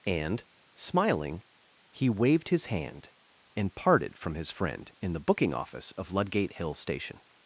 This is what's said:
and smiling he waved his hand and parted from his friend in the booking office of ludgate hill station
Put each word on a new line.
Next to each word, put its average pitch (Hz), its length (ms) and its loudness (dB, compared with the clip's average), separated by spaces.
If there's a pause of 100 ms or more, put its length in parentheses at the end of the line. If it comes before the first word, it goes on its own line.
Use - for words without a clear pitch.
and 87 380 0 (320)
smiling 101 680 0 (480)
he 127 180 2
waved 123 400 4
his 170 160 0
hand - 440 -6 (460)
and 98 200 -2
parted 147 420 4
from 80 180 -4
his 80 160 -4
friend 69 400 -4 (100)
in 90 120 -2
the 80 60 -2
booking 104 340 2
office - 400 -8
of 95 180 -8
ludgate 98 420 0
hill 80 200 -4
station - 460 -6 (260)